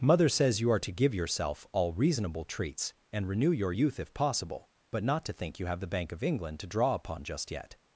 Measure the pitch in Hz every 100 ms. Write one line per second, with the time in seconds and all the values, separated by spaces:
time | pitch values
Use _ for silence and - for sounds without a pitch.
0 | 127 170 156 - 139 104 117 107 - 90
1 | 139 101 82 - 76 76 - 98 87 85
2 | 151 131 92 80 - - 85 - - _
3 | _ 107 95 98 151 151 95 90 143 -
4 | 78 - 143 117 82 71 - _ _ 113
5 | 113 151 - - 85 - 87 90 92 92
6 | 85 82 143 139 80 78 90 107 131 107
7 | - 80 73 73 - 73 - - _